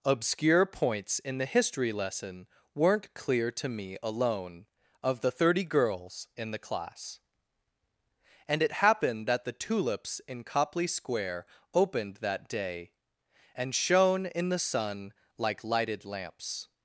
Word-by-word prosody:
Obscure 150 +7 +5
points 110 - -1
in 130 -1 -6
the 130 - 0
history 135 - +2
lesson 95 -2 -6 0.3
weren't 190 +7 +3
clear 120 -3 0
to 140 +3 -4
me 100 -5 -7
alone, 110 -6 -2 0.4
of 130 -3 0
the 130 - +3
thirty 175 +7 +3
girls 95 - 0
in 110 -2 -6
the 110 - -4
class. - - -8 1.3
And 150 +1 +2
it - - +3
happened 200 - +4
that 125 0 +2
the 125 - -5
tulips 215 - -2
in 120 -2 -10
Copley 150 +5 0
Square 100 - -3 0.3
opened 170 - +2
that - - -4
day, 90 -3 -6 0.6
and 125 +1 -4
shone 185 +3 +5
in 175 0 -2
the 180 - +1
sun 100 - -2 0.2
like 110 -1 -2
lighted 110 -2 -1
lamps. 100 -4 -7
120 Hz, 135 wpm, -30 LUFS, 100-165 Hz, 1.3 s, Obscure